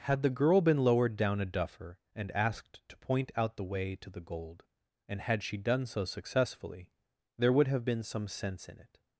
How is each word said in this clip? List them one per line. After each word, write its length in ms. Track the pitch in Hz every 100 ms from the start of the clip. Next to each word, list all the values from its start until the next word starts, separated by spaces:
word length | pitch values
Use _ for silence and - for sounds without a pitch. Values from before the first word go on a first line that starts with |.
Had 180 | - 139
the 80 | 139
girl 300 | 127 147 196
been 180 | 165 147
lowered 360 | 123 120 120
down 240 | 107 104 101
a 60 |
duffer, 540 | 95 90 85 - 87 90 _
and 160 | 110 98
asked 500 | 101 110 110 - - -
to 80 | -
point 340 | - 131 131
out 200 | - 113
the 80 | -
way 320 | 92 95 95 92
to 120 | 92
the 100 | 90
gold, 440 | 85 82 82 82 _ _ _ _ -
and 140 | 101
had 220 | - 110
she 160 | - 101
done 260 | 104 127
so 220 | 127 107 92
successfully, 840 | - - 131 127 - 87 90 92 _ _ _ _ -
there 160 | 120
would 160 | 131 135
have 160 | 135
been 180 | 120 117
some 240 | 110 110 104
sense 400 | - 98 95 -
in 120 | 87
it. 200 | - _ _